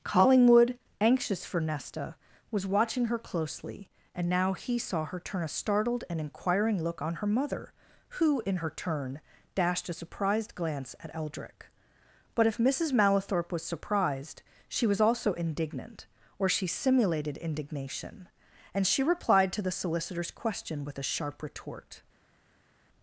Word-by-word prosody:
Collingwood, 245 +3 +7 0.2
anxious 225 -3 +2
for 170 - -2
Nesta, 155 0 -5 0.3
was 205 -4 -2
watching 225 +5 +2
her 235 0 -1
closely, 175 0 -6 0.3
and 175 -1 -2
now 185 +2 +2
he 240 +6 -3
saw 165 -8 -1
her 180 +3 -7
turn 180 0 -4
a - - -3
startled 215 +8 0
and 170 -2 -3
inquiring 185 +6 0
look 170 -1 -4
on 160 +3 -2
her 210 - -4
mother, 255 +8 -1 0.4
who, 305 - +3
in 195 -3 -1
her 165 -2 -3
turn, 150 -3 -5 0.3
dashed 180 -1 0
a - - -2
surprised 200 +6 -2
glance 150 -7 -4
at 160 - -11
Eldrick. 155 -2 -8 0.7
But 225 -1 +5
if 225 +1 -1
Missus 270 +5 +3
Mallathorpe 200 -5 +3
was 165 -1 -3
surprised, 165 -5 -2 0.3
she 235 - +1
was 200 0 +2
also 220 -2 +3
indignant, 170 +6 -5 0.3
or 195 - +2
she 185 0 +2
simulated 170 - +2
indignation, 150 +2 -7 0.4
and 195 -1 +2
she 270 - +4
replied 195 - +4
to 210 - -1
the 185 -2 -2
solicitor's 175 -1 -2
question 165 -9 -4
with 145 -1 -9
a 140 - -6
sharp 145 +1 -3
retort. 150 - -11
185 Hz, 150 wpm, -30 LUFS, 160-220 Hz, 0.7 s, Collingwood